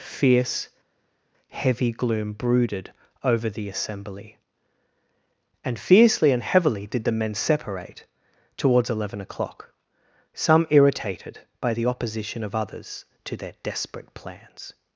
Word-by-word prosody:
Fierce, 125 -2 +1 0.8
heavy 125 -2 0
gloom 110 -3 -2
brooded 120 -4 -1 0.3
over 115 -3 +1
the 105 0 -7
assembly; 100 +1 -7 1.3
and 120 -3 -4
fiercely 190 - +7
and 125 -2 +1
heavily 155 - +2
did 115 +2 -4
the - - +2
men 110 -1 -2
separate, 100 - -3 0.5
towards 125 -2 +3
eleven 105 -3 -4
o'clock, - - -8 0.6
some 160 +1 +4
irritated 140 - +3 0.2
by 120 - +1
the 115 +1 -2
opposition 115 -2 -3
of 105 - -7
others 110 -2 -6 0.2
to - - -7
their - - -10
desperate - - -7
plans. - - -14
115 Hz, 115 wpm, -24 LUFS, 105-125 Hz, 1.3 s, fiercely